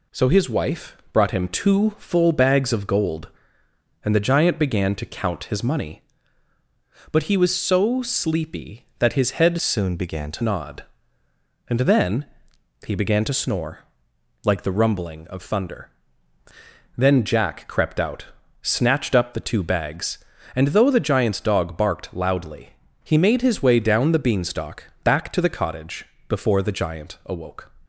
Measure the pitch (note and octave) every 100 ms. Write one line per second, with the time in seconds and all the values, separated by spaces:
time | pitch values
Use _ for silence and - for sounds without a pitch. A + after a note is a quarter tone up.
0 | _ - B2+ G2 F2 G#2+ F2+ E3 - -
1 | - A2 G2+ G2+ F2+ - - G3 G#3+ -
2 | - F3 E3+ C3+ C3 C#3 C3 G#2+ G2+ G2+
3 | G2 D#2+ - _ _ _ _ _ _ _
4 | A2 G#2+ G2+ C#3 E3+ D3 C#3+ A2 G2 G2+
5 | - - F#2 F2 - G#2 A#2 D3+ D#2 -
6 | _ _ _ _ _ _ _ _ _ _
7 | - D#3 D3+ G3 F3+ - - F#3 G#3+ B3+
8 | A#3+ - D#3+ E3 D#3 E2 C#2 G2+ _ _
9 | A#2+ - B2 - E3 E3+ - - F#2+ F2+
10 | F2+ D#2 D2 - A2+ F#2 D2 D2+ - _
11 | _ _ _ _ _ _ _ A#2 C3+ G#3+
12 | F2+ A2+ - - _ _ _ _ - G2
13 | G2+ G#2 A2 C3 - G2 D#2 - _ _
14 | _ _ _ _ G#2+ G2+ G2 F#2 A2+ F#2+
15 | F2 D#2 D#2+ F#2 - G#2 F2+ C2 - _
16 | _ _ _ _ _ - - - _ -
17 | C3 C#3 G#2 A2+ F#2 - - - E2 -
18 | D#2+ C#2+ - - _ _ - - A#2+ C3+
19 | - B2+ A#2+ - - A2 E2+ F2+ D2+ E2
20 | - - _ _ - B2+ C#3 F#3 C4 C4
21 | D3+ C3 A#2+ G2+ G#2+ G2+ F2 D#2+ G#2+ F2
22 | - F2+ F2+ F#2 D#2 D2 C2 _ _ _
23 | - D#3 F#3+ B3 B3 G3+ C3 A#2+ G#2+ A2
24 | D3 E3 C3+ G2+ F2 - D#2 - - _
25 | - C#3+ - - E3+ - E2 D#2+ D#2+ -
26 | - _ _ G#2 A#2 G2 G2 F#2+ E2 D#2+
27 | D2+ - - F2 D#2 - - -